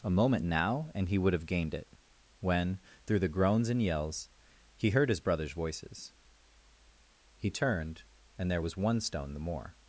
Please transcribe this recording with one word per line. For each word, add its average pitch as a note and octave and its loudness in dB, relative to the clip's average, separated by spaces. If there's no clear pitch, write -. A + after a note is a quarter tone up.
A G#2+ -2
moment G#2 4
now F#2+ 0
and F#2+ -2
he G2 2
would F#2 4
have E2 -2
gained E2 -2
it, D#2 -10
when, F2+ 0
through G#2+ 2
the F#2 2
groans G2 2
and B2 0
yells, D#2 -2
he A2+ 0
heard C3 4
his F#2+ 2
brothers' D#2 0
voices. - -8
He G2+ -2
turned, E2+ -2
and F#2 -2
there F2 0
was E2 -4
one A2 0
stone C#2+ -6
the D2 -8
more. E2 -8